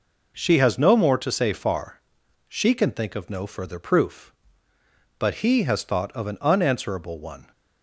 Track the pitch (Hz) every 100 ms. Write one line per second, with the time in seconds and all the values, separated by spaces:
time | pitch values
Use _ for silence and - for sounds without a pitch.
0 | _ _ _ - - 160 131 120 156 226
1 | 160 127 139 - 117 92 113 82 - -
2 | _ _ _ _ _ - 226 247 190 -
3 | 107 - - 98 101 - 92 87 - 175
4 | 90 - - _ _ _ _ _ _ _
5 | _ _ 107 87 226 254 151 107 - 95
6 | 98 - 104 104 143 196 160 123 - 92
7 | 85 80 78 69 - _ _ _